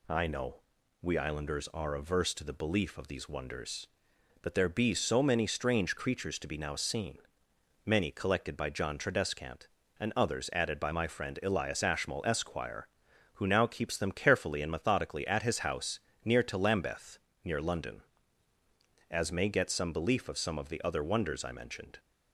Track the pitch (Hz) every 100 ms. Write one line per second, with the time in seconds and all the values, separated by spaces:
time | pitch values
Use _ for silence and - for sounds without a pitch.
0 | - 82 85 71 64 - _ _ _ _
1 | 87 80 73 73 73 73 - 82 76 71
2 | 76 90 85 - 73 69 78 98 90 -
3 | 69 67 - 71 65 62 57 - - _
4 | _ _ _ _ 87 - 90 98 120 90
5 | - 117 143 117 107 - 123 120 87 -
6 | - 127 80 - 78 76 76 71 - 117
7 | 90 67 _ _ _ _ _ _ - 107
8 | 78 - 95 90 - 73 76 73 80 73
9 | 101 95 92 - 65 64 - _ _ _
10 | 107 123 98 65 - 87 80 76 76 82
11 | 82 - 71 69 98 92 67 71 95 80
12 | - 69 113 117 - - 62 55 - _
13 | _ - _ - 98 104 117 - 120 -
14 | 98 - - 123 - 73 76 85 - 95
15 | 82 76 - 104 113 - 76 65 - -
16 | _ _ 107 120 117 95 101 107 67 -
17 | - - _ _ 90 76 80 87 62 52
18 | _ _ _ _ _ _ _ _ _ _
19 | _ 85 80 87 104 95 92 - 87 78
20 | 87 127 - 73 - 76 71 78 87 82
21 | 76 110 87 67 62 62 60 - - -
22 | _ _ _